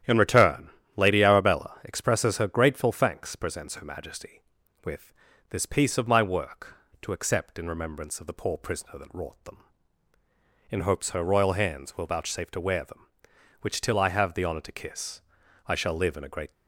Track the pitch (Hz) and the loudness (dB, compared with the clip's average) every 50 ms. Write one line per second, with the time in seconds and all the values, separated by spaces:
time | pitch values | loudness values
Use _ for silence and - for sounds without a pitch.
0 | - - 117 113 101 - - 123 107 82 71 - - - - _ _ _ _ 104 | 2 4 6 6 6 8 8 8 8 8 6 -2 -14 -20 -20 _ _ _ _ 4
1 | 98 101 101 104 104 101 101 101 95 101 85 71 - - - - - - - - | 4 6 6 6 8 8 8 8 6 4 2 2 -2 -12 -16 -16 -16 -10 -10 -4
2 | - 127 117 - - 113 98 - 113 98 - 120 123 143 127 - - 120 - - | 0 0 0 2 2 0 0 0 -2 0 2 4 4 4 4 2 0 -2 2 2
3 | 135 107 - - - - - _ - 85 - 85 73 73 - - 78 73 71 73 | 0 0 0 -6 -12 -14 -10 _ -8 -6 -6 -8 -12 -12 -14 -12 -12 -12 -12 -12
4 | - - - - - - _ _ _ _ _ _ _ _ _ _ _ 87 73 - | -12 -14 -14 -14 -16 -18 _ _ _ _ _ _ _ _ _ _ _ -10 -10 -10
5 | - - _ _ _ _ _ _ _ _ - 90 - - - 143 147 127 - - | -14 -20 _ _ _ _ _ _ _ _ -6 -6 -6 0 2 2 2 2 0 -2
6 | 117 117 117 113 110 95 90 85 69 - - _ - - - _ _ _ _ _ | 0 4 4 4 4 2 0 -4 -4 -6 -14 _ -20 -20 -20 _ _ _ _ _
7 | - - 92 - - - 123 90 - _ _ - 85 85 82 82 82 80 78 78 | -10 -10 -8 -6 -2 -2 -2 -2 -2 _ _ -10 -8 -6 -6 -6 -8 -8 -8 -12
8 | 78 73 - - 82 80 - - - 98 82 - - - 87 - - - - 69 | -12 -12 -12 -12 -12 -14 -14 -6 -6 -6 -6 -6 -8 -8 -8 -8 -10 -16 -18 -18
9 | - - - 90 82 65 - _ _ - - _ _ _ _ _ _ _ _ _ | -18 -14 -12 -12 -12 -12 -14 _ _ -20 -20 _ _ _ _ _ _ _ _ _
10 | _ _ _ _ _ _ _ _ _ _ _ _ _ _ - 101 87 98 92 - | _ _ _ _ _ _ _ _ _ _ _ _ _ _ -6 -2 0 0 -2 -2
11 | - - - 90 85 90 101 101 98 95 90 95 104 90 76 69 69 - - - | -2 -6 -4 -4 0 2 2 4 4 2 2 0 0 -2 -2 -8 -14 -12 -10 -10
12 | 85 78 87 80 - - - - 85 - - 92 85 95 92 85 67 - - _ | -6 -6 -6 -6 -6 -6 -8 -8 -8 -8 -8 -6 -2 -2 -2 -2 -4 -8 -16 _
13 | - _ _ _ _ _ _ _ _ _ _ _ - 107 - - - - 113 101 | -20 _ _ _ _ _ _ _ _ _ _ _ -8 -6 -6 -4 -2 0 2 2
14 | 95 92 87 104 101 90 82 92 90 85 80 78 - - _ - - - - - | 2 2 2 0 0 0 0 -4 -2 -2 -4 -6 -10 -12 _ -14 -14 -12 -12 -10
15 | - - - - _ _ _ _ _ _ _ _ _ - 85 - - - 80 82 | -12 -12 -12 -16 _ _ _ _ _ _ _ _ _ -4 -4 -2 -2 -4 -2 0
16 | 92 85 76 78 71 69 - 80 76 - _ _ _ | 0 -2 -2 -4 -14 -10 -10 -10 -10 -10 _ _ _